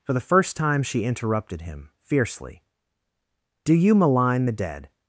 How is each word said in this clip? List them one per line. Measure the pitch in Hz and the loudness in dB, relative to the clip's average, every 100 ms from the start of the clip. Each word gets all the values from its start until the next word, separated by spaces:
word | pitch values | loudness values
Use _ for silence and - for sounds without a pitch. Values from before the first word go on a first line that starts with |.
For | - | -4
the | 127 | -6
first | - 185 185 - | 2 2 2 -2
time | 156 143 | -2 0
she | 131 123 | -2 -2
interrupted | 110 117 113 110 - 85 | -2 -4 -2 -2 -4 -12
him, | 82 73 71 _ | -10 -14 -16 _
fiercely. | _ 143 113 - 64 - _ _ _ _ _ _ _ _ _ _ | _ -2 -2 -6 -16 -18 _ _ _ _ _ _ _ _ _ _
"Do | - | 0
you | 165 196 | 4 6
malign | 208 165 127 123 127 | 4 4 4 2 2
the | 127 | 0
dead?" | 104 90 73 - _ | -2 -6 -8 -16 _